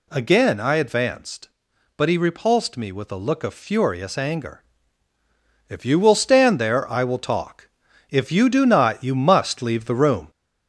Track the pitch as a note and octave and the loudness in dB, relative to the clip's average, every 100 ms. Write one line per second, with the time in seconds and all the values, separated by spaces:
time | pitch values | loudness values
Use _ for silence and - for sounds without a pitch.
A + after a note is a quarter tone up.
0 | _ C#3+ A#2 G3 B3+ G#2 A#2+ D#3 B2+ A#2+ | _ -8 2 4 4 0 -2 -2 -2 -2
1 | A#2+ D2+ - - - _ _ _ _ - | -4 -6 -14 -18 -20 _ _ _ _ -4
2 | D3+ F3 E3+ E3+ A3+ A#3 - B2 G#2+ F#2+ | -2 0 -2 -2 0 0 -2 -8 -8 -8
3 | G#2 F#2+ G#2+ D#3 A2 - - G#3 E3 F2 | -10 -6 -4 -4 -6 -10 -6 -2 -2 -2
4 | F#2+ - C3+ D#3+ - - _ _ _ _ | -8 -8 -6 -6 -10 -18 _ _ _ _
5 | _ _ _ _ _ _ _ F#2+ A#2 D#3 | _ _ _ _ _ _ _ -10 -2 2
6 | G#3+ G#3 - C4 B3+ D#3+ A2 B2 - A#2 | 4 4 4 4 4 2 0 -2 -2 -4
7 | B2+ B2+ - G#2+ - - _ _ _ _ | -2 -4 -2 -4 -4 -16 _ _ _ _
8 | _ C#3 - E3+ B3+ C4 C4 F#3+ A#2 G#2+ | _ -2 0 2 2 4 4 4 2 0
9 | B2+ C3 C#3+ F3+ - - A#2 A#2 A2+ A#2+ | -4 0 2 2 2 -6 -4 -4 -4 0
10 | D3 G#2 D#2 _ _ _ | 2 0 -6 _ _ _